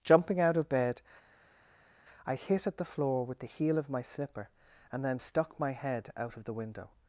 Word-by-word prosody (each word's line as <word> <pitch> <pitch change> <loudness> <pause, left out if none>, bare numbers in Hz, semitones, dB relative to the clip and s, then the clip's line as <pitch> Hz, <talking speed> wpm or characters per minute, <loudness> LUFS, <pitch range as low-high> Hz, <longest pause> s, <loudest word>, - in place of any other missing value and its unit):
Jumping 170 +4 +7
out 165 -1 +6
of 160 -2 +2
bed, 125 -2 +2 1.2
I 130 - 0
hit 195 +7 +1
at 195 - -2
the 180 - -3
floor 135 -6 0
with 130 0 -8
the 125 - -9
heel 155 +5 +1
of 145 -2 -1
my 125 -2 -2
slipper 135 -5 -5 0.4
and 125 +2 -4
then 130 -1 0
stuck 160 +6 +2
my 145 -3 0
head 135 -5 -4
out 120 0 -6
of 110 - -14
the 115 - -6
window. 110 -1 -9
135 Hz, 205 wpm, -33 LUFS, 125-160 Hz, 1.2 s, Jumping